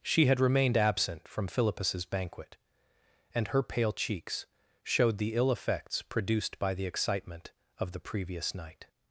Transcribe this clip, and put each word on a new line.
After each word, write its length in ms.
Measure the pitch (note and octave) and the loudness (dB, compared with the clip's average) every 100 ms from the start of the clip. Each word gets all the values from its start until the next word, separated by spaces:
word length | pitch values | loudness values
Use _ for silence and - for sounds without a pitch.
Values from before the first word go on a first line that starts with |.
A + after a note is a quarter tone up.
She 240 | - - | 2 4
had 140 | C3+ C3 | 6 6
remained 380 | B2+ C3+ C3+ A#2 | 4 4 4 4
absent 500 | G#2+ G2+ - E2 - | 4 2 -2 -4 -8
from 200 | - G2 | -4 -2
Philippus's 580 | - A2+ - F#2+ F#2 | 2 2 2 -4 -4
banquet, 520 | - F#2+ F2+ - D#2+ - _ _ _ _ _ _ _ | -4 -4 -4 -8 -16 -18 _ _ _ _ _ _ _
and 140 | A#2+ G#2+ | -4 0
her 120 | C3+ | 0
pale 320 | B2+ - A2+ | 0 0 0
cheeks 540 | - - F#2+ - - - _ _ _ | -2 -4 -4 -6 -10 -10 _ _ _
showed 360 | - - A#2+ G#2 | -4 2 2 2
the 160 | A2 | -2
ill 160 | A2+ C3 | 0 0
effects 500 | A#2+ - F#2 - - | 0 -2 -4 -4 -8
produced 560 | - A#2 G2 A2 - - | -4 -4 0 0 -2 -4
by 160 | G2 | -4
the 140 | F#2+ F#2 | -2 -4
excitement 640 | - - G2+ - E2+ - _ _ _ | -2 -2 -2 -4 -14 -14 _ _ _
of 140 | F#2 | -6
the 80 | F2 | -4
previous 560 | - G#2 F2+ F2 - | -4 -4 -4 -4 -6
night. 320 | F#2 E2 - - _ _ | -6 -10 -14 -20 _ _